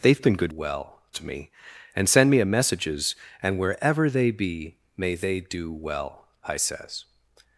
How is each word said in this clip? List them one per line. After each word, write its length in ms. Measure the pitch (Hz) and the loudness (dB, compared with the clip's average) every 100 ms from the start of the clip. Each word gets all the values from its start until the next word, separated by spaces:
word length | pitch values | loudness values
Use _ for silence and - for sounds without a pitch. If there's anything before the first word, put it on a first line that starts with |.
They've 200 | 127 139 | 6 6
been 140 | 135 | 4
good 180 | 92 82 | 2 -2
well 540 | 78 76 71 - - _ | -4 -6 -6 -8 -18 _
to 120 | - | -14
me, 240 | 78 67 71 - - - - | -10 -10 -12 -20 -20 -20 -10
and 120 | - 98 | -2 4
send 220 | 131 135 | 6 8
me 100 | 135 | 6
a 60 | |
messages; 720 | 98 110 131 90 - 73 - - - - | 4 2 0 -2 -4 -4 -6 -8 -18 -6
and 160 | 95 95 | -4 -2
wherever 540 | 95 - 143 151 156 | -2 0 0 0 0
they 180 | 131 120 | 2 0
be, 460 | 104 95 82 80 _ _ | 0 -4 -4 -10 _ _
may 200 | - 90 | -4 -4
they 240 | 87 95 95 | -2 -2 -4
do 340 | 90 87 82 | -6 -8 -8
well, 540 | 80 78 73 69 - _ _ | -8 -6 -6 -6 -12 _ _
I 120 | - 73 | -8 -4
says. 480 | - - - - - _ _ _ _ | -4 -6 -12 -16 -16 _ _ _ _